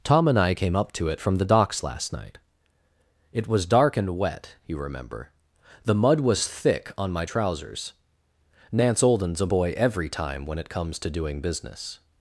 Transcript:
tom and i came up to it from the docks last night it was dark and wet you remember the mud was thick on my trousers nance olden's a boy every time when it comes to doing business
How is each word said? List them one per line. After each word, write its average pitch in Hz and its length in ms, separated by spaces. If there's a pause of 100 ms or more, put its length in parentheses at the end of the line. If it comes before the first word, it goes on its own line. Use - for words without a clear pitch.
tom 160 240
and 127 120
i 90 140
came 90 220
up 101 180
to 82 160
it 78 100
from 95 160
the 95 100
docks 110 380
last 67 280
night 50 260 (920)
it 110 160
was 107 180
dark 123 320
and 95 200
wet 90 380 (100)
you 80 120
remember 64 540 (540)
the 107 100
mud 127 240
was 120 280
thick - 500
on 98 140
my 85 140
trousers 90 680 (800)
nance 117 300
olden's 98 400
a 98 60
boy 90 320
every 104 320
time 69 360
when 78 140
it - 100
comes 82 300
to 92 100
doing 76 320
business - 580 (220)